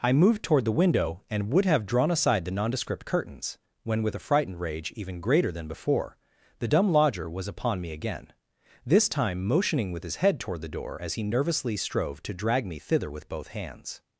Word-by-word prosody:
I 125 +1 +4
moved 200 - +6
toward 145 -7 +3
the 110 - +2
window 110 - +2
and 105 +2 -2
would 190 +4 +5
have 155 - +3
drawn 125 - +2
aside 150 - +3
the 95 +1 -4
nondescript 115 +5 -2
curtains, - - -3 0.2
when 110 -1 -1
with 110 -1 -1
a - - -9
frightened 145 - +1
rage 80 -2 -4
even 95 -5 -8
greater 135 - +3
than 85 -2 -8
before, 80 - -2 0.4
the 120 - -3
dumb 170 - +4
lodger 140 - +3
was 95 +4 -6
upon 105 -2 -2
me 85 -2 -7
again; 75 0 -6 0.5
this 200 - +6
time 95 -10 -1
motioning 135 - +2
with 85 -2 -7
his - - -4
head 195 -6 +3
toward 90 -8 -5
the 80 - -8
door 75 - -7
as 85 -2 -4
he 110 - -4
nervously 120 0 0
strove 70 -4 -2
to 105 - -5
drag 115 +5 0
me 85 -5 -7
thither 75 - -1
with 75 +1 -11
both - - -7
hands. - - -9
110 Hz, 205 wpm, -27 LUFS, 90-150 Hz, 0.5 s, moved